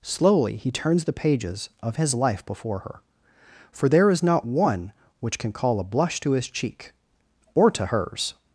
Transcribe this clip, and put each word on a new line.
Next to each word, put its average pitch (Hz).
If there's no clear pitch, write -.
Slowly 147
he 127
turns 165
the 151
pages 117
of 113
his 151
life 120
before 98
her, -
for -
there 185
is 175
not 170
one 117
which 117
can 110
call 117
a 95
blush 127
to 143
his 131
cheek, -
or 202
to 98
hers. -